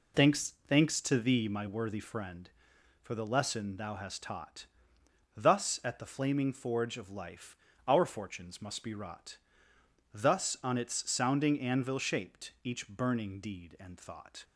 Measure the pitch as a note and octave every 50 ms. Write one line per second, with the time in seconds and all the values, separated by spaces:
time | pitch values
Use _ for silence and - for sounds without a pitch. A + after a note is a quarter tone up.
0 | _ _ _ - C#3 D3 C#3+ - - - - _ _ - C#3 C#3+ D#3+ D#3 - -
1 | - - C#3+ B2 A2 B2+ B2+ A#2+ A2 G#2+ G2+ G2+ G#2 G2+ G2 A2+ A2+ A2 G#2 G#2
2 | - - - A2+ G2+ F#2 F2 F2 F2+ - _ _ _ _ _ _ _ _ _ _
3 | _ - A#2+ G#2+ A2 G2+ A#2+ C#3 C3+ - - A2+ G#2 G2+ G2 F#2+ G#2+ G#2+ G#2 F#2+
4 | G2 F#2 - - - - G#2+ F2 D#2 - _ - - _ _ _ _ _ _ _
5 | _ _ _ _ _ _ _ A2 G#2+ D3+ F#3+ G3+ - - - - - B2+ - -
6 | A2 - - - C3+ C3+ C#3 C#3+ C3+ C3+ B2 - - B2 A#2 A#2 A#2 A#2 - A#2+
7 | G2+ F#2+ G2 G2+ F2 F2 F2 - - - - _ _ _ _ _ _ B2+ C3+ F3
8 | F3 - - A2 G2+ F#2 - - F2 F2 F2+ - G#2+ G2+ - - - A#2 G#2+ G2+
9 | G#2 F2+ E2+ - _ - - - _ _ _ _ _ _ _ _ _ _ _ _
10 | _ _ - G#2 G#2+ C#3+ F#3 F#3 - - - - - B2+ B2 B2 A#2+ - - -
11 | - - - - B2+ B2+ C#3 C#3+ D3+ D3 D3 B2+ B2+ B2 B2+ C3+ B2 B2+ C3 C3+
12 | - - E3+ B2+ F#2+ F2 - _ - - _ _ _ B2 A#2+ - - - G2+ F#2+
13 | B2+ B2+ B2 A#2 G#2+ G2 F#2+ G2 G2 G#2+ G2 F2+ F2 E2 - - F#2+ F2+ F2+ -
14 | - - E2+ D#2 - - - - - _ _